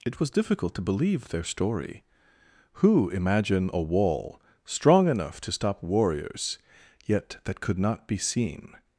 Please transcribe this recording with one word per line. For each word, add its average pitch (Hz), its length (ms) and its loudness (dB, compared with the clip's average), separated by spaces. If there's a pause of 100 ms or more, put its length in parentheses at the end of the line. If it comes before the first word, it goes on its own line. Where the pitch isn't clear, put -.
It - 140 -4
was 156 100 0
difficult 208 460 -2
to - 60 -6
believe 123 480 -2
their 82 140 -4
story. - 600 -4 (720)
Who 185 360 4
imagine 95 640 2
a 87 100 0
wall, 80 580 0 (240)
strong 180 440 4
enough 87 340 -2
to - 100 -8
stop - 320 -4
warriors, 87 760 -2 (480)
yet - 380 -2
that - 160 -8
could 92 180 -2
not 107 300 -2
be 101 100 -2
seen - 580 -4 (240)